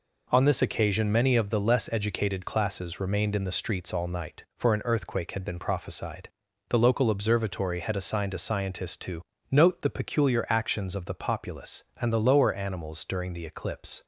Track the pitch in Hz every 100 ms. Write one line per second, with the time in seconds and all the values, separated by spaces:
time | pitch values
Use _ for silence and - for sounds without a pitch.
0 | _ _ _ 127 139 139 120 - 107 104
1 | 104 110 131 120 104 107 104 120 - 110
2 | 101 - 101 95 - 110 101 - 90 -
3 | 95 101 107 101 95 - - 95 - 90
4 | 87 87 78 - - _ 120 107 117 113
5 | - 95 85 - 92 87 - 92 - -
6 | 85 78 - _ _ _ _ 120 120 127
7 | 120 101 104 117 110 - 92 87 - 98
8 | - 107 101 92 - 104 95 92 90 -
9 | - 82 - _ _ 135 175 - 120 -
10 | 113 - 143 120 - 113 - - 95 95
11 | 90 - - 113 - 76 - - _ -
12 | 117 110 113 143 120 98 98 92 80 78
13 | - 92 90 87 80 - 104 76 - -